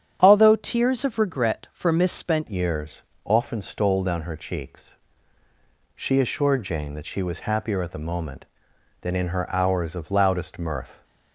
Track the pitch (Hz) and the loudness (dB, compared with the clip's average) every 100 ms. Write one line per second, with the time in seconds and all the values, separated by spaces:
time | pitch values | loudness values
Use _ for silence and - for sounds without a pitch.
0 | _ _ 190 202 214 214 - 233 247 254 | _ _ 6 8 8 6 0 0 0 0
1 | 269 214 208 143 117 107 - _ 175 165 | -2 -2 -2 0 0 0 -8 _ 0 2
2 | 180 - - 160 - 95 87 78 76 - | 0 -2 -2 -2 -2 -2 0 -2 -6 -16
3 | _ _ - 110 - 113 - - 104 95 | _ _ 0 0 2 -8 -8 -2 0 2
4 | 92 85 78 80 - 85 67 - - _ | 0 -4 -4 -10 -6 -8 -8 -16 -20 _
5 | _ _ _ _ _ _ _ _ _ _ | _ _ _ _ _ _ _ _ _ _
6 | - 135 123 - 143 139 101 80 73 73 | 0 0 0 0 0 0 -2 -4 -4 -8
7 | - - 90 85 - 107 110 98 87 78 | -6 -4 -4 -4 -2 -2 -2 -4 -4 -6
8 | 80 87 78 67 - _ _ _ _ _ | -4 -4 -6 -10 -18 _ _ _ _ _
9 | 90 90 90 90 - 92 92 92 85 90 | -2 -2 0 -2 -2 0 0 0 -2 -6
10 | 82 98 98 90 85 - 82 69 - - | -2 2 2 2 -4 -6 -4 -4 -8 -18
11 | _ _ _ | _ _ _